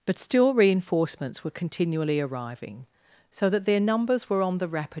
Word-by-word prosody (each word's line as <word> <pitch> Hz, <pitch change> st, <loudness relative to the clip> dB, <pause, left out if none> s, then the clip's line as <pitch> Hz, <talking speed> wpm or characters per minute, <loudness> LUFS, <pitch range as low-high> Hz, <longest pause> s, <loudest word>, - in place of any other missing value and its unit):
But 190 Hz, -, -2 dB
still 255 Hz, +1 st, +3 dB
reinforcements 180 Hz, -, +1 dB
were 160 Hz, -, -6 dB
continually 160 Hz, -3 st, -2 dB
arriving, 125 Hz, -3 st, -9 dB, 0.4 s
so 200 Hz, -2 st, 0 dB
that 205 Hz, -1 st, -1 dB
their 205 Hz, -1 st, +3 dB
numbers 230 Hz, +4 st, 0 dB
were 195 Hz, -1 st, +1 dB
on 185 Hz, -1 st, -1 dB
the 180 Hz, 0 st, -3 dB
rapid. 155 Hz, -3 st, -6 dB
180 Hz, 170 wpm, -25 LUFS, 150-205 Hz, 0.4 s, still